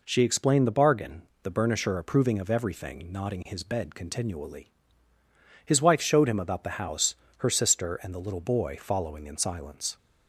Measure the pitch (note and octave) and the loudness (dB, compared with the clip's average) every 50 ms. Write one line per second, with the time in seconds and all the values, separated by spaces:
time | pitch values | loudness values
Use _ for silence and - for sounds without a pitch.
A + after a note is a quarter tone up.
0 | _ - - B2+ B2 A2+ - - - C#3 C#3 C#3+ C3 A2+ G#2 C#3 C#3+ D3+ C3+ G#2 | _ 0 2 4 4 4 2 0 2 4 4 6 4 4 4 6 6 6 6 2
1 | E2 - D2 E2 - _ _ _ _ F#2+ F2 A2 A2 A#2 A2 G2+ - G#2+ F#2+ F2+ | -2 -10 -12 -16 -18 _ _ _ _ -4 -2 0 0 2 0 0 0 -2 -2 -2
2 | E2+ - - C#3 C3 B2 A2 G2+ F#2 F#2+ A2+ A#2 A#2 G2+ - - - C#2 - - | -4 2 2 4 4 4 2 0 0 0 0 0 0 -2 -6 -6 -10 -12 -12 -12
3 | E2+ E2+ F#2 G2 F#2+ G2 G2 F2+ F2 - G#2 F2+ - - A#2+ A#2+ F2 D2 - - | -12 -10 -8 -6 -6 -6 -6 -8 -8 -10 -10 -12 -6 -6 -4 -4 -4 -6 -10 -12
4 | F2 E2 - B2+ A#2 A2+ F2+ D2+ C#2+ C#2+ C#2+ C#2+ C#2 _ _ _ _ _ _ _ | -10 -8 -6 -4 -4 -4 -4 -6 -8 -10 -12 -14 -18 _ _ _ _ _ _ _
5 | _ _ _ _ _ _ _ _ _ _ - - _ - D#3 C3 D3 E3+ E3 C#3 | _ _ _ _ _ _ _ _ _ _ -20 -20 _ 0 2 6 6 6 6 6
6 | - - - D3+ D3+ B2 G#2+ G2+ F2+ F#2 F#2+ - - - - - G2+ E2 D2+ D2 | 4 4 6 6 6 6 2 0 -2 -2 -4 -4 -4 -8 -6 -6 -6 -6 -2 0
7 | - - - _ _ _ _ _ - A#2+ - - A#2+ G2+ - - F#2 E2+ F2 - | -2 -2 -2 _ _ _ _ _ -2 0 2 2 2 2 2 2 0 -6 -6 -6
8 | - F2+ F2 F2+ F2+ G#2 G2 F2 E2+ B2 B2 A#2+ F2+ C#2 C#2 - - - G2+ F#2+ | -8 -10 -10 -8 -6 -6 -6 -4 -2 0 0 0 0 -2 -6 -10 -4 -2 -2 0
9 | E2+ D#2 D2+ D2+ D2 D2 D2+ - - F#2+ F2 E2+ C#2 D2 D2 _ - - - _ | 0 -4 -8 -10 -12 -12 -6 -4 -4 -4 -4 -6 -10 -12 -12 _ -8 -8 -8 _
10 | _ _ _ _ _ | _ _ _ _ _